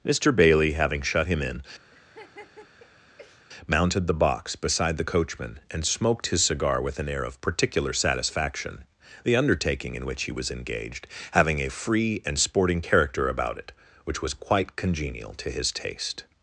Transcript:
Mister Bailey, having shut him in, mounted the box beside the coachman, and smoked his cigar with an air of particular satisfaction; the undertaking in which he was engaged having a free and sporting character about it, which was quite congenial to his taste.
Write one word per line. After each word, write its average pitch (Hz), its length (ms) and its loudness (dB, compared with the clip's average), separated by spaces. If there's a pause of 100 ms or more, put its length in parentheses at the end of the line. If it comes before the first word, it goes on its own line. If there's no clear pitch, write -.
Mister - 280 4
Bailey, 80 400 8
having 73 320 0
shut 80 240 0
him 82 160 0
in, 62 180 -6 (2000)
mounted 87 400 2
the 87 60 2
box 78 420 2
beside 82 420 0
the 71 80 -2
coachman, 71 560 -2 (120)
and 82 140 -4
smoked - 420 0
his - 180 2
cigar 69 340 2
with 65 200 -4
an 73 100 -4
air 69 140 -4
of 64 180 -8
particular - 520 0
satisfaction; - 920 -2 (400)
the 120 120 4
undertaking 76 640 2
in 62 100 -6
which 67 180 -4
he 64 100 -6
was 62 180 -4
engaged 58 560 -8 (240)
having 78 300 4
a 67 100 -2
free 110 540 0
and 76 160 -2
sporting 90 400 2
character 73 500 2
about 62 300 -2
it, - 140 -16 (320)
which - 180 -4
was 73 100 -4
quite - 440 -2
congenial 71 580 -4
to - 160 -8
his 65 200 -2
taste. - 520 -8 (200)